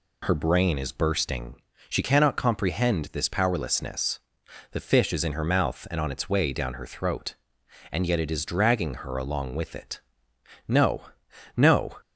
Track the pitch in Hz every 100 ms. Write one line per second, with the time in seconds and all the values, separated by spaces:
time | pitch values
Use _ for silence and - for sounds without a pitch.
0 | _ _ - 80 80 87 92 73 65 -
1 | 80 78 - 64 58 64 _ _ - -
2 | - 143 151 - 123 107 95 82 123 92
3 | 73 - - - 92 87 60 - - -
4 | - - _ _ _ - - - - 135
5 | 104 82 80 73 80 92 76 - - 82
6 | 76 67 - 98 76 67 64 64 62 -
7 | 90 82 - - _ _ _ - - 85
8 | 87 82 78 78 - 87 107 120 80 60
9 | 69 65 65 71 65 69 - - - -
10 | _ _ _ _ _ - - 131 110 57
11 | - _ _ - - - 147 131 52 -
12 | _